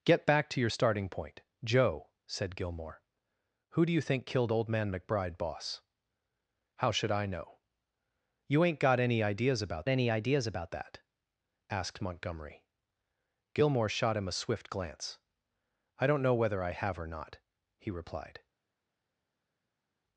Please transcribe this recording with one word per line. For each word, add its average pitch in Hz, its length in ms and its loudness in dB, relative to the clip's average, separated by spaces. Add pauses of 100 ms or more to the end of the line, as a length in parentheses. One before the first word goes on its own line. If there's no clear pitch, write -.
"Get 160 220 6
back 147 240 4
to - 120 -2
your 117 100 2
starting 104 400 2
point, - 320 -10 (200)
Joe!" 110 460 2 (180)
said - 300 -6
Gilmore. 82 460 -8 (720)
"Who 165 140 2
do 170 60 -4
you 165 80 2
think 135 260 -2
killed 120 260 0
old 110 180 0
man 107 220 0
McBride, 92 460 -4
boss?" - 440 -8 (960)
"How 127 120 0
should 104 220 0
I 104 140 0
know?" 90 320 -10 (880)
"You 147 160 4
ain't 170 160 0
got 127 200 4
any 120 220 4
ideas 107 400 0
about 85 280 -4
any 131 200 2
ideas 113 380 0
about 90 260 -6
that?" - 280 -12 (680)
asked 95 320 -6
Montgomery. 85 600 -8 (920)
Gilmore 131 360 4
shot 113 260 0
him 101 120 -2
a 90 100 -4
swift - 320 -4
glance. 87 500 -8 (800)
"I 135 80 4
don't 143 140 2
know 131 120 4
whether 104 300 2
I 87 80 -2
have 95 260 -2
or 82 80 -6
not," 80 320 -10 (400)
he 107 140 -6
replied. - 500 -10 (1700)